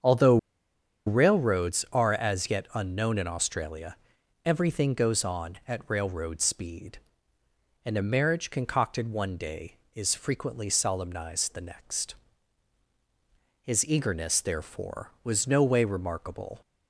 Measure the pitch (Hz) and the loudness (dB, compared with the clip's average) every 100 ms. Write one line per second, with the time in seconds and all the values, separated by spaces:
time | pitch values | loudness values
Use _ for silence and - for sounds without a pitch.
0 | 131 123 135 120 _ _ _ _ _ _ | 4 6 8 6 _ _ _ _ _ _
1 | - 110 165 208 120 92 87 - - 127 | 0 4 6 4 2 2 0 -2 -2 2
2 | 113 104 110 95 - 101 - 113 95 92 | 2 2 0 -2 -2 -4 -4 -6 -4 -2
3 | 113 107 87 85 - - 78 80 82 - | 0 0 -2 -4 -4 -4 -6 -8 -12 -14
4 | _ _ _ _ 165 165 175 - 143 127 | _ _ _ _ 0 2 2 2 0 2
5 | 117 110 95 87 82 92 - 120 - 104 | 2 2 -2 -4 -6 -12 -8 -8 -2 -2
6 | 101 87 82 80 - - 87 85 - - | 0 -2 -6 -2 -2 -2 -8 -10 -14 -18
7 | _ _ _ _ _ _ _ _ 120 107 | _ _ _ _ _ _ _ _ -4 -2
8 | 101 127 151 165 - 139 123 131 117 - | 2 2 2 0 -4 -4 0 0 0 -2
9 | 117 107 98 90 80 78 82 _ _ - | -4 -4 -4 -4 -8 -8 -12 _ _ -6
10 | 101 - - 135 131 120 104 - 107 95 | -4 -2 -2 -4 -4 -6 -2 0 0 -2
11 | 87 87 82 87 - 90 87 - _ - | -4 -8 -6 -4 -4 -6 -14 -16 _ -6
12 | - - _ _ _ _ _ _ _ _ | -6 -10 _ _ _ _ _ _ _ _
13 | _ _ _ _ _ _ - 113 156 156 | _ _ _ _ _ _ -2 0 2 0
14 | 120 82 80 - - 78 - - - - | 0 -2 0 0 0 -4 -6 -10 -8 -10
15 | - _ 120 107 127 139 135 123 110 95 | -12 _ -2 -2 4 4 6 6 4 0
16 | 90 85 - 90 98 - _ _ | -4 -6 -8 -10 -10 -12 _ _